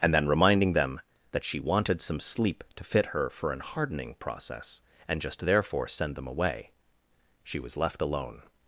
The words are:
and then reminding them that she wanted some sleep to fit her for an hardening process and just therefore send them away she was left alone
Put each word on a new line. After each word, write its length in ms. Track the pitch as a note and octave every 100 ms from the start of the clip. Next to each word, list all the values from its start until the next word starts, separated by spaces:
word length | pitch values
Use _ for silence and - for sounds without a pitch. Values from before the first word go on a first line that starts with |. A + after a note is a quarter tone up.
and 120 | E2+
then 140 | D#2 D2
reminding 460 | D2+ F#2 G2+ F#2+
them 260 | D#2 C2+ C2 _ _ _
that 120 | -
she 160 | - D2
wanted 440 | - F#2+ G2+ F2
some 180 | - D#2
sleep 440 | - - A2 - -
to 80 | -
fit 240 | - G#2+ -
her 220 | D#2 C2+
for 220 | - D#2
an 80 | C2+
hardening 560 | - - D3 D2 B1 -
process 640 | - A#1 - A1 - - _ _ -
and 140 | D#2+
just 240 | D2+ -
therefore 420 | E2+ G#2 - C#2+ A#1+
send 280 | - D#2
them 120 | C#2+ C2
away 440 | C2+ F2 A#1 - _ _ _ _ _ _ _
she 160 | - D2
was 180 | B1 C#2+
left 240 | D#2+ -
alone 400 | D2 C#2+ B1+ A1 - _